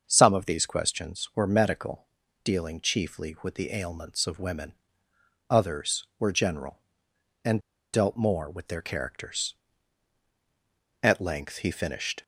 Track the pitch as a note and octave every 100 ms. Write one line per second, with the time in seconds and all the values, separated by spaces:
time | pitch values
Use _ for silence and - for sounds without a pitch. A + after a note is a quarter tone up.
0 | _ - A#2 G2 - D#2+ - E2 D#2+ -
1 | D#2+ F2+ - - G2 G#2 G#2 E2+ - -
2 | _ _ _ _ - F#2+ E2 D#2+ - A2+
3 | E2 - D#2 D#2 F#2 - D#2 G#2 F2+ E2
4 | E2 - - E2+ F#2 D#2+ D2 _ _ _
5 | _ _ _ _ _ A#2 F#2+ D2 - -
6 | - _ G#2+ F2+ G2+ D2+ C2+ - _ _
7 | _ _ _ _ A#2+ G#2+ - _ _ A2+
8 | G2+ A#2 A2 F2 D2+ F2+ - E2+ - D#2
9 | A#1+ - - - - - _ _ _ _
10 | _ _ _ _ _ _ _ _ _ _
11 | A2 G2 F2+ D2+ C#2+ - F#2 - D#2+ B1
12 | - -